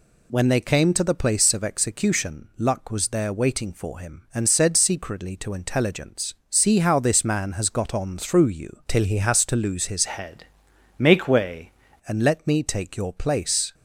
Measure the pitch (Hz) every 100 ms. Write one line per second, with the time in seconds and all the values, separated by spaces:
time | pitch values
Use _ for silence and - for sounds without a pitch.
0 | _ _ _ 120 127 127 - 147 165 175
1 | 175 170 127 107 - 107 104 - - -
2 | 208 - 90 76 - - 117 127 - 110
3 | - 110 107 101 131 - 107 - 82 87
4 | 90 82 _ 120 117 - 160 165 - 175
5 | - 98 90 95 - 95 87 - 110 85
6 | 73 - - - _ - 202 214 170 147
7 | 123 110 113 104 98 92 110 123 107 107
8 | 95 90 - 180 139 82 - - - 120
9 | 98 104 104 135 - 123 104 90 - 95
10 | - - 87 - - _ _ _ _ -
11 | 135 180 - 127 92 82 85 _ _ _
12 | - 110 123 160 - 151 147 104 90 -
13 | 92 - 151 135 - - - _